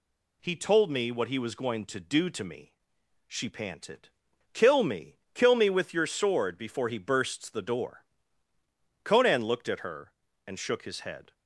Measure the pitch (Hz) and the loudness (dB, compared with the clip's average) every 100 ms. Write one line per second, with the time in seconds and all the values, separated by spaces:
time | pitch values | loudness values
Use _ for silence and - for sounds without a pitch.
0 | _ _ _ _ - 170 - 214 202 135 | _ _ _ _ -6 -6 4 4 6 0
1 | 120 120 117 135 117 107 131 113 101 104 | -2 -2 -2 -2 -4 -4 -4 -2 -6 -10
2 | 85 147 180 - 92 71 - _ _ _ | 0 0 2 -4 -10 -10 -20 _ _ _
3 | _ _ _ - 123 - 104 76 - 71 | _ _ _ -8 -8 -8 -10 -10 -16 -18
4 | _ _ _ _ _ - 233 285 180 92 | _ _ _ _ _ 4 6 6 2 -2
5 | - _ _ - 247 247 202 185 170 170 | -8 _ _ 2 4 6 4 2 -2 -4
6 | 156 - 202 170 95 85 113 - 120 117 | -4 0 0 0 -2 -4 -10 -4 -4 -4
7 | 90 131 127 - - 113 92 123 90 - | 0 0 0 -6 -10 -8 -4 -4 -4 -10
8 | _ _ _ _ _ _ _ _ _ _ | _ _ _ _ _ _ _ _ _ _
9 | - 226 247 135 110 120 - 95 92 76 | 2 4 6 2 0 -4 -4 -6 -6 -12
10 | 73 _ _ _ - 98 - 113 - - | -16 _ _ _ -14 -12 -6 -6 -6 -12
11 | 98 69 - _ | -12 -14 -18 _